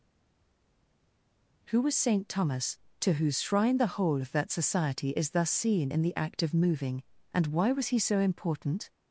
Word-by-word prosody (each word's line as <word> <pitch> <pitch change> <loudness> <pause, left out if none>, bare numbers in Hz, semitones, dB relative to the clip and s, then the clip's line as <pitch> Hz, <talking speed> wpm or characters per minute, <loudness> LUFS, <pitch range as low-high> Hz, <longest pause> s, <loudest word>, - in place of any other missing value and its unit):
Who 230 +1 +3
was 285 +1 +2
Saint 210 -6 +2
Thomas, 145 -10 -1 0.2
to 185 -4 +3
whose 150 -3 +1
shrine 225 +6 +2
the 240 -8 +1
whole 160 -8 +1
of 130 +2 -8
that 150 0 0
society 150 -5 0
is 155 0 -1
thus 170 -2 +1
seen 185 -12 +1
in 160 - +1
the 170 +2 -1
act 155 +2 -3
of 165 0 -1
moving; 145 -7 0 0.3
and 175 -3 +2
why 170 +9 +1
was 265 -3 0
he 245 -2 +1
so 205 0 +2
important? 175 -3 -2
170 Hz, 170 wpm, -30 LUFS, 150-205 Hz, 0.3 s, Who